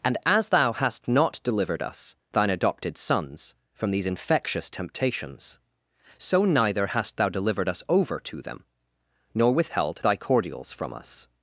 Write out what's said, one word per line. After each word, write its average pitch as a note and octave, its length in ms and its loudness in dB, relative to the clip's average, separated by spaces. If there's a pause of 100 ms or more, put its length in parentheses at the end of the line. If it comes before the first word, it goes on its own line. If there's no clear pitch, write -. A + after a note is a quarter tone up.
And B2+ 220 0
as G#3 240 2
thou C#3 240 4
hast - 340 -2
not C3+ 360 2
delivered F2+ 400 0
us, - 320 -8 (160)
thine G#2 180 2
adopted F#2+ 480 0
sons, D#2+ 580 -2 (180)
from G2+ 180 -2
these G2 160 0
infectious - 640 -2
temptations, - 880 -6 (580)
so F#3 280 2
neither G#2+ 420 4
hast - 300 -4
thou G#2 120 2
delivered F#2+ 400 0
us - 180 -4
over D#3+ 320 2
to - 220 -10
them, - 220 -10 (680)
nor A#2+ 200 4
withheld F2 480 0
thy G#2 160 2
cordials F2 560 0
from B1+ 200 -6
us. - 360 -10 (140)